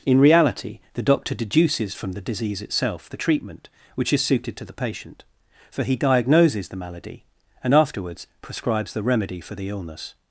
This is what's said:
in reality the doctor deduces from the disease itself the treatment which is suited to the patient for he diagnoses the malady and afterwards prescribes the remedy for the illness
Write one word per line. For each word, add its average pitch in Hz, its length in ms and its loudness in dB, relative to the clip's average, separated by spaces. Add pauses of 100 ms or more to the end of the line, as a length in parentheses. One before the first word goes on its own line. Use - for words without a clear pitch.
in 131 160 4
reality 139 600 4 (160)
the 110 80 -4
doctor 131 320 2
deduces 113 580 0
from 95 200 -6
the 98 80 -8
disease 104 400 -4
itself - 460 -4
the 101 100 -12
treatment - 520 -4 (260)
which 123 160 -2
is 139 120 2
suited 120 340 0
to 113 80 -10
the - 80 -16
patient - 500 -8 (460)
for - 140 -4
he 123 120 2
diagnoses 131 760 4
the - 80 -10
malady 87 460 -12 (400)
and 127 100 2
afterwards 101 520 0 (160)
prescribes - 520 -4
the 107 100 -4
remedy 101 380 0
for - 120 -12
the 98 160 -6
illness 90 460 -10 (160)